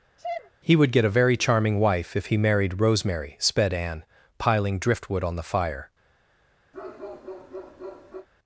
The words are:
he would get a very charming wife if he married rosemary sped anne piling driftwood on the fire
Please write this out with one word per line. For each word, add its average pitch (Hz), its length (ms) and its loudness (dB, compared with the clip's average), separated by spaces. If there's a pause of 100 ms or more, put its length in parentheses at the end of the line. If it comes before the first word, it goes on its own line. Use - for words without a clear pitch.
(640)
he 165 120 6
would 139 160 4
get 120 100 6
a 107 60 4
very 123 260 4
charming 110 420 2
wife 98 380 0
if 98 120 -2
he 110 100 0
married 101 420 0
rosemary 95 580 0
sped 98 360 0
anne 85 320 -6 (320)
piling 101 420 0
driftwood - 420 -2
on 87 140 -4
the 85 80 -6
fire 80 460 -4 (2500)